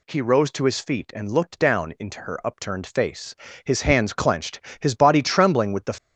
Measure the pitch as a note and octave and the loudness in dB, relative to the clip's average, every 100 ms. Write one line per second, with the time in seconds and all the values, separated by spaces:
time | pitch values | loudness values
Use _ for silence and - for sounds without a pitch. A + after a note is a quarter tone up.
0 | _ D3+ A2+ C3 D3 - C3+ - - A#2+ | _ -4 4 4 2 0 -2 -2 -4 -6
1 | - G#2+ G2+ C3 F3 - D3+ G#2+ D#2+ - | -6 -10 -2 -2 -2 0 2 2 -4 -10
2 | G#2 - - E2+ A2+ _ - F#2+ F#2 - | -12 -12 -10 -8 -8 _ -8 -6 -4 -2
3 | F#2+ - - - - - - C3 D3+ C3+ | -2 -4 -18 -18 -20 -12 -4 -2 2 2
4 | G#2 - - F2 - - - - D3 A#2+ | 2 0 0 0 -6 -14 -20 -4 -4 4
5 | C#3+ D3+ - - F#3+ C#3 G#2 G2 - G#2 | 6 6 2 2 4 4 0 -2 -4 -10
6 | _ | _